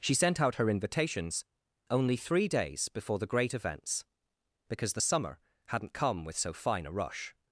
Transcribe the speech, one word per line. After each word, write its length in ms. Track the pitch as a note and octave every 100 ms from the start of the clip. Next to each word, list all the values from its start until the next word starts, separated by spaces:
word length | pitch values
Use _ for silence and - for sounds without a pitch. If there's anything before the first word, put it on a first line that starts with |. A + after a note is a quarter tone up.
She 120 | -
sent 280 | C3+ F3+ E3+
out 140 | C#3
her 140 | - A2
invitations 760 | G2+ G#2 - D#3+ G2+ E2 - - _ _ _ _
only 280 | B2+ C3 B2
three 300 | - F3 G#3
days 420 | B2+ D#2 C#2 -
before 300 | A2+ - G#2
the 80 | G#2+
great 260 | A#2+ B2
events, 500 | B2+ F2+ D2+ - - - _ _ _ _ _ _
because 260 | A2 A2
the 80 | A2
summer 400 | - E3 F2+ C#2 _ _ -
hadn't 260 | A#2 -
come 320 | - C#3 F#2
with 140 | D#2+ -
so 160 | F2+
fine 320 | E2 A#2+ G2+ D2
a 60 |
rush. 420 | F#2 E2+ - - _ _